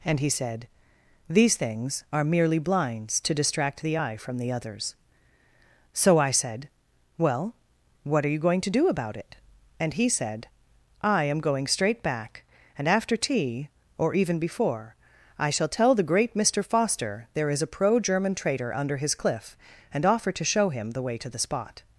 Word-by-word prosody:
And 160 -5 0
he 145 +1 0
said: 120 -3 -3 0.6
"These 215 +5 +6
things 120 +4 -4
are 150 0 +1
merely 160 +1 +3
blinds 125 - 0
to 165 - 0
distract 145 -1 0
the 160 0 -1
eye 150 -9 -3
from 125 +4 -8
the 125 +1 -4
others." 110 -3 -6 1.0
So 185 -4 +6
I 140 -3 +3
said: 130 +1 +1 0.5
"Well, 165 +7 0 0.5
what 150 0 +1
are 145 - +1
you 150 - 0
going 175 +3 +2
to 200 - -2
do 265 - +4
about - - -3
it?" - - -15 0.4
And 160 -1 -2
he 240 +2 +2
said: 110 - -2 0.5
"I 205 -6 +3
am 145 +2 -1
going 140 -3 -1
straight 200 - +2
back, 110 - -5 0.3
and 145 +3 -2
after 220 +4 +3
tea, 150 - -1 0.3
or 160 -1 0
even 180 -2 +2
before, 160 - -3 0.4
I 150 +1 0
shall 155 +2 +1
tell 240 +9 +5
the 200 - +3
great 195 +8 +2
Mister 210 -1 +3
Foster 185 - -1
there 150 -1 0
is 145 - 0
a 160 - 0
pro 205 +8 +2
German 195 -1 0
traitor 125 -9 -3
under 140 +5 -3
his 145 0 0
cliff, - - -4 0.4
and 145 +5 -1
offer 205 -1 +3
to 170 - -6
show 200 +5 +3
him 115 -5 -7
the 130 +1 -5
way 120 -2 -5
to 115 - -10
the 120 - -12
spot." 100 - -4
155 Hz, 185 wpm, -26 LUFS, 130-195 Hz, 1.0 s, These